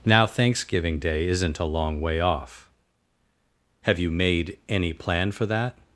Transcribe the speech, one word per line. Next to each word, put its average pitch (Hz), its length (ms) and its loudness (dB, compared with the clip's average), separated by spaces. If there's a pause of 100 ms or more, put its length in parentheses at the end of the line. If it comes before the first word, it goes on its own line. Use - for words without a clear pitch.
Now, 113 220 6
Thanksgiving 95 720 0
Day 80 280 0
isn't 90 320 0
a 87 60 0
long 78 360 -2
way 80 180 -2
off. - 500 -2 (1120)
Have 92 160 2
you 87 100 0
made 87 480 0 (100)
any 90 260 -2
plan 90 380 -2
for 113 140 -4
that?" 110 320 -4 (180)